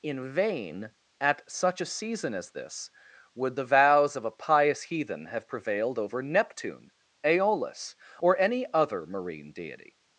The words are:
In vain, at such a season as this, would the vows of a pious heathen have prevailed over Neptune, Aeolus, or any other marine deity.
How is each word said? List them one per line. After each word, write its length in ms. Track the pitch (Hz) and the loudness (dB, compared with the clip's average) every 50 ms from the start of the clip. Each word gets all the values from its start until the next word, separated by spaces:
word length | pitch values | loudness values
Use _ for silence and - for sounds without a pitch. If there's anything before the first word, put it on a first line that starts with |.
| - | -6
In 280 | 151 139 131 131 131 | -6 -6 -6 -8 -4
vain, 600 | 135 170 202 226 190 135 101 82 76 95 90 92 _ _ _ _ _ _ | -2 0 0 0 -2 -4 -8 -10 -10 -12 -14 -14 _ _ _ _ _ _
at 300 | 139 143 143 - _ - | 2 2 2 2 _ -16
such 320 | - - - 185 180 - | -6 -2 -2 -2 0 -2
a 60 | 170 | -8
season 480 | - - - 220 220 226 - - 139 107 | -8 -8 -10 -8 -8 -6 -6 -6 -6 -6
as 180 | 90 85 - | -6 -8 -8
this, 380 | _ 67 64 - - - - - _ _ _ - - - _ _ _ | _ -12 -12 -12 -14 -16 -16 -16 _ _ _ -20 -20 -20 _ _ _
would 240 | 117 127 131 127 | -6 -6 -4 -4
the 80 | 139 131 | -6 0
vows 520 | 120 135 135 139 143 147 147 147 143 - | 4 6 6 8 8 8 6 6 4 0
of 80 | 135 107 | -4 -6
a 80 | 113 | -6
pious 520 | - - - - 156 147 147 147 135 - - | -8 -8 0 4 4 6 6 4 2 -2 -6
heathen 420 | - 170 160 143 - 92 76 78 | -6 -6 -6 -4 -6 -8 -10 -10
have 220 | 82 110 113 - | -8 -8 -8 -8
prevailed 500 | _ - 117 - 113 104 101 110 127 127 | _ -10 -8 -4 -4 -2 0 -2 -2 -2
over 240 | 113 104 101 117 127 | -4 -6 -4 -6 -8
Neptune, 720 | 131 143 160 196 220 - - - - 101 73 60 57 - _ _ _ _ _ _ - | -6 0 0 0 0 0 -8 -12 -10 -10 -12 -12 -20 -20 _ _ _ _ _ _ 0
Aeolus, 720 | 147 165 185 190 208 220 160 117 - - - - - - _ - - - - | 2 2 2 2 0 0 0 -2 -6 -8 -12 -16 -16 -16 _ -20 -20 2 4
or 160 | 170 175 185 | 6 6 6
any 300 | 185 190 208 240 254 254 - | 6 4 2 2 -2 -4 0
other 340 | - 160 151 - 110 90 78 | 2 2 2 4 0 -6 -6
marine 460 | 82 95 98 90 90 80 76 73 76 | -6 -8 -6 -6 -6 -8 -8 -12 -14
deity. 440 | 76 92 85 76 62 - - 50 _ _ _ _ _ | -12 -12 -12 -12 -12 -14 -18 -20 _ _ _ _ _